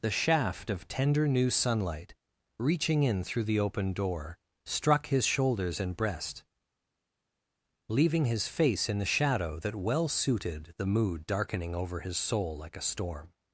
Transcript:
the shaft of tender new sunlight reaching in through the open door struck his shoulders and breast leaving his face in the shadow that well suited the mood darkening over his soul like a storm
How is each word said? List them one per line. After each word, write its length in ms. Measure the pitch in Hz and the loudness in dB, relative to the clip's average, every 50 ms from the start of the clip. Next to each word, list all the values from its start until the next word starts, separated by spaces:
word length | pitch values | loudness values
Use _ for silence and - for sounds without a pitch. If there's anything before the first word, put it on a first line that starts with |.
the 100 | - 113 | -2 -2
shaft 600 | - - - - 160 151 127 95 - - - - | -2 0 2 4 4 4 2 0 -2 -4 -4 -4
of 160 | 101 90 - | -4 -4 -4
tender 400 | _ - - 135 143 143 147 156 | _ -2 0 2 2 4 4 2
new 240 | 147 131 127 127 127 | 2 4 4 2 2
sunlight 640 | 117 - - 127 117 110 98 87 78 78 85 - - _ _ _ _ _ _ _ _ | 2 0 0 2 2 0 0 -2 -4 -6 -10 -14 -20 _ _ _ _ _ _ _ _
reaching 460 | - 117 143 175 156 - - 160 151 143 | -2 0 0 2 2 2 2 4 4 4
in 200 | 131 104 92 90 | 4 2 0 -2
through 200 | - - 120 110 | -2 -2 -2 0
the 160 | 104 107 104 | 2 2 2
open 340 | 104 104 - 107 98 95 92 | 2 2 0 0 -2 0 0
door 460 | - 98 92 90 80 76 82 85 _ _ _ _ _ _ | 0 0 -2 -2 -4 -6 -10 -12 _ _ _ _ _ _
struck 420 | - - - - 151 147 147 - | -6 -6 0 4 4 4 4 4
his 200 | - 139 131 120 | 0 0 2 2
shoulders 520 | - - - 131 131 123 98 92 87 82 - | 2 2 2 2 2 2 2 0 -2 0 -2
and 160 | 98 92 90 | -2 -2 0
breast 480 | - 110 107 90 82 - - - - _ _ _ _ _ _ _ _ _ _ _ _ _ _ _ _ _ _ _ _ _ _ _ _ _ _ _ _ _ | 0 -2 -2 -2 -4 -8 -10 -10 -14 _ _ _ _ _ _ _ _ _ _ _ _ _ _ _ _ _ _ _ _ _ _ _ _ _ _ _ _ _
leaving 380 | - 110 123 156 160 147 165 151 | -2 2 2 2 4 4 2 2
his 220 | 117 117 107 - | 2 0 0 -4
face 420 | - - - 165 135 101 - - - | -4 0 2 2 2 4 2 -2 -2
in 80 | 104 | 0
the 80 | 101 101 | 0 0
shadow 540 | - - - 147 143 131 104 87 80 78 | 0 0 2 2 2 2 0 0 -2 -4
that 180 | 80 - 104 110 | -4 -6 -6 -4
well 320 | 104 90 104 127 156 170 | -2 -2 0 0 0 0
suited 680 | 147 - - - 139 123 101 - 87 80 76 78 - - | 0 -2 0 2 2 0 0 0 -4 -6 -6 -10 -12 -6
the 100 | - 98 | -2 0
mood 400 | 95 101 113 113 98 85 80 78 | 2 2 2 2 2 0 -4 -2
darkening 480 | - 101 98 107 - - 92 85 85 85 | -2 0 0 0 -2 -2 -4 -4 -2 -2
over 260 | 87 92 90 90 82 | -4 -4 -2 -4 -6
his 160 | - 95 87 | -4 -4 -4
soul 400 | - - - 120 107 95 82 78 | -4 -2 0 0 0 0 -2 -6
like 200 | 73 76 80 - | -8 -10 -12 -10
a 100 | 80 - | -6 -4
storm 460 | - - - 98 87 78 73 76 82 _ _ _ _ | -4 -2 -2 -4 -4 -6 -8 -12 -16 _ _ _ _